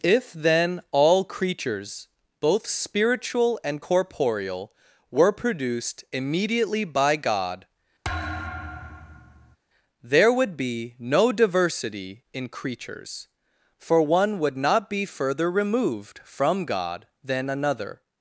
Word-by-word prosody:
If 250 0 +3
then 165 +2 +2
all 160 +7 +6
creatures, 160 - -5 0.3
both 155 +9 +2
spiritual 235 +1 0
and 145 0 -5
corporeal, 105 - -1 0.4
were 205 - +5
produced 130 - -4
immediately 210 - 0
by 145 -2 +2
God, 95 -10 -3 2.4
there 145 - +6
would 250 -8 0
be 120 -2 -5
no 150 - +3
diversity 165 - 0
in 130 -1 -6
creatures, 125 -3 -9 0.5
for 165 0 +3
one 190 +7 +2
would 145 -4 -1
not 200 +11 +2
be 200 0 -2
further 145 +1 -2
removed 205 - -1
from 175 +6 -1
God 90 -6 -5 0.2
than 130 0 -3
another. 140 +1 -3
155 Hz, 100 wpm, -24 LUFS, 130-200 Hz, 2.4 s, all